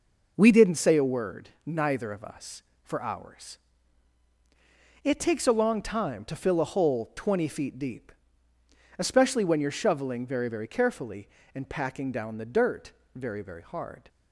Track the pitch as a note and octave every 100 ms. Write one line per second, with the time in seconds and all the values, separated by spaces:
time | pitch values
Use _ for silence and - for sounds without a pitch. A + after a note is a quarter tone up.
0 | _ _ _ - A3 A3+ G3+ D#3+ F3+ D#3
1 | C3+ B2+ G#2 - - _ - D#3+ D3+ C3
2 | A2+ G#2 A#2 - - - _ _ - D3
3 | A2+ F#2 - - - - _ _ _ _
4 | _ _ _ _ _ _ _ _ _ _
5 | C#4+ C#4+ - D4+ - A3 A3 A3 - G#3
6 | F3+ G#2 - D#3 F#3+ E3+ D3+ G3+ D#3+ B2
7 | A2 - G#3 F#3+ D#3 - C#3 B2+ C3+ G2
8 | - _ _ _ _ _ _ _ _ -
9 | F3 C4 C4 C4 F#3 D#3 C#3+ - A3 D#3
10 | C3+ B2 B2 C3 A#2+ A2 A2 - B3 -
11 | B2 G2 - _ _ C3+ C3+ - C3 -
12 | C3+ A#2+ A2 A2 A2+ E3+ A#3+ G#2 - _
13 | _ C3 B2+ G#2 - E2+ - E3+ C#3 -
14 | - _ _